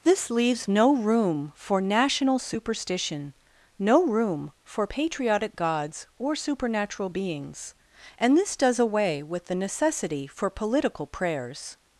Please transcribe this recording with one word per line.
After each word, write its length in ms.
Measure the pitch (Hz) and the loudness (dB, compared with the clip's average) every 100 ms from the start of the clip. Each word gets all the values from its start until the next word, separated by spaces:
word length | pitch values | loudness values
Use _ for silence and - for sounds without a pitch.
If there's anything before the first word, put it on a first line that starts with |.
This 280 | 320 381 - | 4 2 2
leaves 360 | 233 240 233 - | 2 2 2 2
no 280 | 202 247 | 6 6
room 580 | 285 208 233 202 151 147 | 6 4 4 4 0 -4
for 240 | - - 196 | -12 -2 0
national 600 | 190 208 277 - 262 262 | 2 2 2 2 2 2
superstition 960 | - 226 - 220 - 180 - 151 143 - _ _ _ - | -2 -6 -4 -6 -4 -4 -4 -8 -10 -16 _ _ _ -2
no 260 | 202 285 | 4 4
room 460 | 349 220 226 156 147 _ | 4 0 0 -2 -6 _
for 240 | - - 202 | -10 -6 -4
patriotic 720 | - 320 - 240 208 214 - | -2 -4 -2 0 0 -2 -4
gods 500 | 165 160 151 - - _ | -2 -2 -4 -10 -18 _
or 180 | 262 302 | -4 -4
supernatural 760 | - 277 240 220 208 - 190 | -4 -2 -2 -2 -4 -4 -6
beings 680 | 175 190 147 139 151 - _ _ _ - - | -4 -4 -6 -8 -14 -18 _ _ _ -20 0
and 200 | 240 294 | 4 4
this 200 | 392 - | 2 2
does 220 | 262 240 | 2 4
away 440 | 233 208 202 147 | 2 2 0 -2
with 220 | 151 175 | -4 -8
the 100 | - | -4
necessity 720 | 185 190 - 311 302 175 147 139 | -4 -4 0 0 0 -4 -4 -6
for 220 | - 196 | -4 -4
political 580 | - 214 269 277 - 147 | -4 0 0 0 -4 -12
prayers. 680 | - 180 147 123 147 - - _ | -4 -4 -2 -6 -12 -16 -18 _